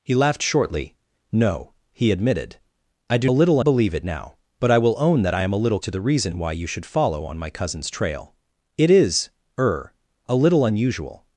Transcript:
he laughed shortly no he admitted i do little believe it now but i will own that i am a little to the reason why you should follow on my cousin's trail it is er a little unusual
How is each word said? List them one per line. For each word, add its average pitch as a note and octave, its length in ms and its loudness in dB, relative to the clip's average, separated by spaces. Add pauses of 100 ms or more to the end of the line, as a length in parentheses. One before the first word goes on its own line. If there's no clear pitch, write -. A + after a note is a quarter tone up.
he B2+ 120 0
laughed C#3+ 260 2
shortly D#2+ 540 -2 (360)
no A2 420 0 (200)
he A2+ 180 2
admitted F#2 460 -2 (520)
i A#2+ 80 2
do B2+ 140 0
little D3 340 4
believe A#2+ 300 2
it E2 100 -6
now D#2 320 -8 (240)
but B2 100 2
i A#2 80 6
will A#2 200 2
own D3+ 240 2
that F2+ 120 0
i F#2 80 -2
am F#2+ 100 -2
a G2+ 40 -2
little G#2+ 260 0
to - 80 -8
the F#2+ 100 -6
reason G2+ 380 -2
why D#2+ 140 -4
you E2+ 140 -6
should - 200 -10
follow F2+ 380 -2
on D#2 140 -10
my D#2+ 120 -8
cousin's - 400 -8
trail D#2 420 -6 (440)
it D#3+ 140 2
is D#3 380 4 (300)
er F2 340 -2 (340)
a B2+ 80 -2
little D3 300 4
unusual G#2+ 600 -2 (120)